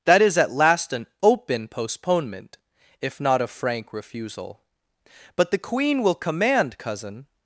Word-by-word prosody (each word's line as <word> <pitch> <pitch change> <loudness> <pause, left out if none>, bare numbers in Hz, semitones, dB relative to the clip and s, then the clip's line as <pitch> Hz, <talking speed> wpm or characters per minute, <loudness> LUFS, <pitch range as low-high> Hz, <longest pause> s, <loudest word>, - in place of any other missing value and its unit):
"That 175 +4 +8
is 205 -5 +4
at 165 - +4
last 165 +4 +3
an 115 -3 -6
open 135 - +2
postponement, 115 - -4 0.4
if - - -6
not 135 -3 +2
a 120 - -2
frank 120 -3 -6
refusal. 110 0 -11 0.7
But 180 0 +1
the 200 - +2
Queen 270 +7 -1
will 190 -6 +2
command, 175 - 0
cousin. 105 +4 -10
145 Hz, 145 wpm, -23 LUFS, 115-180 Hz, 0.7 s, That